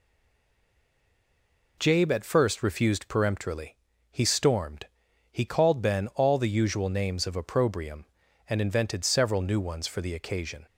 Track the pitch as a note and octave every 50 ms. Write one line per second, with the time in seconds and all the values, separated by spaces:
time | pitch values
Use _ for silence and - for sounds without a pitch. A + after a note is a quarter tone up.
0 | _ _ _ _ _ _ _ _ _ _ _ _ _ _ _ _ _ _ _ _
1 | _ _ _ _ _ _ _ _ _ _ _ _ _ _ _ _ - D#3 D#3+ E3+
2 | F3 D#3 C3 G#2+ - - - E3 C#3 G#2 - - - G#2+ - - A#2 A2 G#2 F#2+
3 | - _ - A2 G#2 G#2 G2+ - - F#2 D#2+ D#2 D#2 - _ _ _ _ _ _
4 | _ _ _ - A#2+ - - - - D3 B2+ G2+ E2 D2 D2+ D2 - - _ _
5 | _ _ _ _ _ _ _ - A#2+ - - - D#3+ E3 D#3+ B2 G#2+ G#2+ G2+ G2
6 | G2 A2+ _ - C3+ C#3 C#3+ C#3 B2 A2 G#2 A2 A2+ G#2 - G#2+ F#2+ F#2+ F#2 G2
7 | G2 F#2+ F#2 F2+ - F#2+ F2 F#2 E2 - - B2+ B2+ A2+ F#2+ F2 D#2+ D2 D2 D2+
8 | C#2+ _ _ _ _ _ _ _ _ - A2+ G#2+ G#2 G2+ F#2+ A#2 A#2 G#2+ - F#2+
9 | - - - C#3 B2+ G#2+ G#2+ F#2+ F#2 F#2 G#2+ G#2+ F#2 F2 E2 E2 D#2+ - - G2
10 | F2 F2+ E2+ D#2+ - - G#2 F2+ E2 D2+ - D#2 D#2 _ _